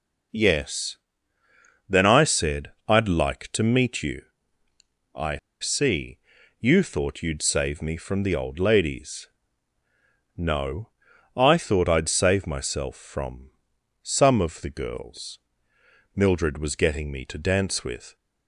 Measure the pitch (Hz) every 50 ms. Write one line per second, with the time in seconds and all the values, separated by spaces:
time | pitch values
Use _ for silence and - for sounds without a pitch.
0 | _ _ _ _ _ _ - 110 107 98 82 73 69 - - - - - - _
1 | _ _ _ _ _ _ _ _ _ _ _ _ _ _ _ _ _ - 95 92
2 | 95 101 113 143 156 - - - 87 76 73 73 71 - _ _ _ - 107 110
3 | 113 101 87 80 73 69 69 _ - - - - 110 113 120 127 127 120 - -
4 | - 71 64 65 - _ _ _ _ _ _ _ _ _ _ _ _ _ _ _
5 | _ _ _ 65 76 78 73 73 _ _ _ _ - - - - 147 135 98 73
6 | 64 62 - _ _ _ _ _ - _ _ _ - 117 165 202 175 - - 82
7 | 71 71 - - - 82 78 78 - - - 78 71 71 73 - 80 78 80 80
8 | - - 98 98 101 98 85 69 65 65 67 78 92 104 113 104 85 76 67 60
9 | 64 - - - - _ _ _ _ _ _ _ _ _ _ _ _ _ _ _
10 | _ _ _ _ _ _ _ - 85 82 78 71 69 67 69 95 113 _ _ _
11 | _ _ _ _ _ _ _ - 127 143 165 170 - - 104 92 85 85 82 82
12 | 80 - - - 101 90 95 98 - 87 73 67 - - - 78 67 65 - -
13 | - - - - 69 64 64 62 65 67 _ _ _ _ _ _ _ _ _ _
14 | _ - - - 143 135 131 107 90 80 - - - 71 71 - 67 60 60 -
15 | 62 60 _ - - - - _ _ _ _ _ _ _ _ _ _ _ _ _
16 | _ _ _ 101 98 98 90 80 85 78 69 73 76 73 - - 90 80 73 78
17 | 76 73 69 67 64 - - 78 78 95 92 98 95 90 - - - 64 60 -
18 | - - _ _ _ _ _ _ _